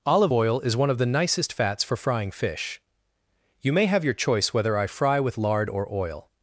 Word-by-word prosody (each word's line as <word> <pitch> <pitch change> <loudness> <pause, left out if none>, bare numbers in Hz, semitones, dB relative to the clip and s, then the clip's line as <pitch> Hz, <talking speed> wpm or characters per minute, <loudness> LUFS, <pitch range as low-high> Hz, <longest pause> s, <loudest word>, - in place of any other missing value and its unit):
Olive 195 -2 +4
oil 115 +1 +2
is 120 -2 -1
one 140 +1 +2
of 125 - -1
the 125 - +2
nicest 160 +6 +1
fats 100 +1 0
for 125 - -3
frying 115 -7 -2
fish. - - -5 0.8
You 135 +1 0
may 205 +5 +4
have 200 -4 +1
your 130 - +2
choice 100 -4 +1
whether 110 -2 +1
I 100 - 0
fry 140 +2 +1
with 130 -4 -2
lard 105 0 0
or 100 +1 -5
oil. 95 -4 -6
120 Hz, 215 wpm, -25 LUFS, 105-140 Hz, 0.8 s, Olive